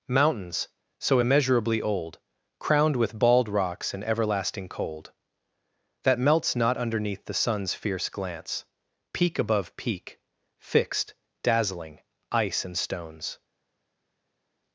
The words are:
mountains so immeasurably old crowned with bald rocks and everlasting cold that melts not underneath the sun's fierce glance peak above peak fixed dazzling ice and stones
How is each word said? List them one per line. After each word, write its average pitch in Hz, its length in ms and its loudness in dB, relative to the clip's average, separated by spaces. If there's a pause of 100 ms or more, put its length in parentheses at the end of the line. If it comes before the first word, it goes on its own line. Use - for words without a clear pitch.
mountains 127 600 0 (320)
so 131 200 2
immeasurably 120 640 2
old 95 380 -4 (420)
crowned 151 380 2
with 113 200 0
bald 120 300 4
rocks 95 460 -2
and 98 100 -8
everlasting 104 640 -2
cold 80 440 -6 (920)
that 131 140 4
melts 147 360 2
not 120 240 2
underneath 110 480 -2
the 107 80 -8
sun's 101 400 -2
fierce 95 360 -2
glance 90 560 -6 (480)
peak 175 260 2
above 104 380 0
peak - 420 -6 (400)
fixed - 560 -2 (280)
dazzling 92 580 -2 (300)
ice 110 340 0
and 90 120 -6
stones 82 600 -8 (1400)